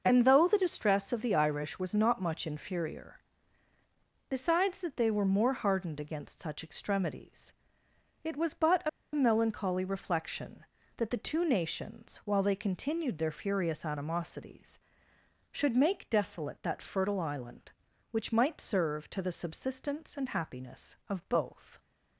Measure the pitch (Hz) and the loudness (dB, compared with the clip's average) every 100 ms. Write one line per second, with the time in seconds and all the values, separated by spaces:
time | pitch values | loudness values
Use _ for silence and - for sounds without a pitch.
0 | 254 247 240 269 349 415 359 - 214 196 | 6 6 8 8 6 4 2 0 2 2
1 | - 226 240 170 151 147 151 - 185 208 | 0 -2 2 2 2 0 -6 -4 0 2
2 | 220 240 180 160 165 151 - 180 160 71 | 2 2 -2 -2 -4 -6 -4 -4 -2 -6
3 | - - _ _ _ _ _ _ _ _ | -14 -20 _ _ _ _ _ _ _ _
4 | _ _ _ 262 - 330 381 - 339 - | _ _ _ -2 2 2 2 0 -6 0
5 | 226 208 196 196 233 247 208 190 175 147 | 0 2 2 4 2 0 0 0 -2 -6
6 | 151 151 - - 156 151 165 - - 196 | -6 -8 -8 -10 -8 -8 -10 -8 -2 0
7 | 175 127 - - - _ _ _ _ _ | 0 -4 -14 -18 -20 _ _ _ _ _
8 | _ _ 320 277 320 - 320 359 - _ | _ _ -6 -2 -2 2 4 4 2 _
9 | _ 302 254 220 226 - 196 180 185 196 | _ 2 4 4 2 0 0 0 0 -4
10 | - 165 - - - 156 - _ _ - | 0 -2 -2 -8 -8 -12 -20 _ _ -6
11 | 226 226 - 320 349 214 160 - 139 - | -2 -2 -2 0 2 2 0 -4 -8 -10
12 | - - - 202 196 196 196 180 269 330 | -16 -12 0 2 2 2 -2 -2 -2 0
13 | 302 156 160 - 202 196 170 160 156 147 | -2 0 -2 -2 -2 0 0 -2 -4 -4
14 | 147 170 165 - - - - - _ _ | -2 -4 -4 -10 -12 -16 -18 -20 _ _
15 | _ _ _ _ _ - 285 233 302 392 | _ _ _ _ _ 0 2 4 4 2
16 | - 214 190 - 143 - 180 - - 190 | 0 0 0 -6 -6 -4 -4 -4 -4 -2
17 | 190 202 160 143 120 120 - _ _ _ | 0 0 -2 -4 -8 -14 -20 _ _ _
18 | _ 220 - 220 277 - - 196 160 151 | _ -4 0 2 2 0 0 2 2 -2
19 | - - 175 - 160 - 262 262 - 294 | -4 -4 -4 -4 -6 -4 -6 -4 -6 -6
20 | - - 269 190 156 127 127 - - - | -8 -6 -4 -2 -4 -8 -10 -10 -12 -14
21 | _ 190 _ 165 127 - - - _ _ | _ -6 _ 0 0 -10 -20 -20 _ _
22 | _ | _